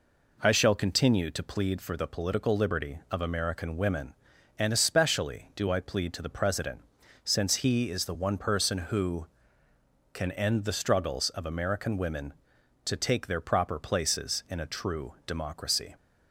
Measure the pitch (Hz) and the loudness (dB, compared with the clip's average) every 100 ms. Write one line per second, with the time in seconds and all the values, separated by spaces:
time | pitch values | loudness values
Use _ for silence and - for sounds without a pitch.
0 | _ _ _ _ - 110 117 104 98 - | _ _ _ _ 4 6 6 4 2 4
1 | 131 107 80 - - - 98 92 - 82 | 6 6 2 -4 -6 -2 0 -2 -4 -4
2 | 80 - 85 101 117 104 101 82 73 76 | -4 -2 -2 0 2 2 2 0 -4 -10
3 | - 92 85 82 85 82 85 80 101 82 | -6 -4 -2 0 -2 -4 -6 0 0 0
4 | 65 - _ - _ - 107 117 - 160 | -4 -16 _ -20 _ -2 0 2 4 4
5 | 160 - 76 55 - - 98 92 - 104 | 4 0 -2 -6 -12 -4 0 0 0 -4
6 | 87 - 85 - 101 - 76 60 - _ | -2 -6 -10 0 0 2 -4 -8 -16 _
7 | - - - - 98 - 131 120 117 90 | -20 -12 -2 0 2 2 2 2 0 -4
8 | - 85 95 98 - 101 - 95 87 107 | -4 -2 -2 0 0 2 2 -2 0 0
9 | 92 85 80 _ _ _ _ _ _ _ | 0 -2 -8 _ _ _ _ _ _ _
10 | _ - 92 - 104 113 104 - - 98 | _ -4 -4 0 2 2 0 -2 2 2
11 | 80 65 - - 80 82 90 104 120 101 | 2 -2 -4 -4 -4 -2 -2 0 -2 -2
12 | 87 76 71 - _ _ _ _ - 92 | -2 -2 -8 -12 _ _ _ _ -6 -4
13 | - 120 - 85 - 95 87 78 - 98 | 0 0 0 -4 2 2 2 -4 -2 0
14 | 76 - 69 - - 90 76 - 98 80 | 0 -2 -4 -6 -4 -6 -6 -4 -4 -4
15 | 64 - - 82 76 - - - - - | -6 -12 -8 -6 -6 -8 -2 -2 -4 -18
16 | _ _ _ | _ _ _